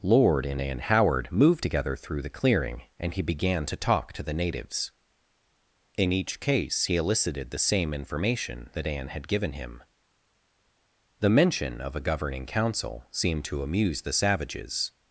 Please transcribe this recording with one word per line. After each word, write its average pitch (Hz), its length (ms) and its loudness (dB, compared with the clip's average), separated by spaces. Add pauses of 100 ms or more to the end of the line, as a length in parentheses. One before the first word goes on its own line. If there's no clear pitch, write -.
Lord 92 420 6
and 69 160 -2
Ann 67 180 -2
Howard 78 520 2
moved 151 340 4
together 69 340 0
through 73 260 -6
the 69 80 -6
clearing 73 540 0 (160)
and 85 140 -2
he 92 80 -2
began 82 440 0
to - 100 -6
talk - 380 0
to - 80 -8
the 73 120 -4
natives. 80 580 -4 (1040)
In 92 140 4
each 92 280 -2
case 110 460 -2
he 90 120 0
elicited 80 540 0
the 64 80 -6
same 82 360 0
information 73 800 -4
that 78 120 -4
Ann 67 220 -4
had 73 200 -10
given 95 240 0
him. 60 300 -10 (1400)
The 104 100 4
mention 107 500 2
of 71 160 -6
a 73 40 -2
governing 69 440 -2
council 64 680 -4
seemed 80 360 0
to 71 160 -4
amuse 85 400 0
the 71 100 -4
savages. - 800 -2 (180)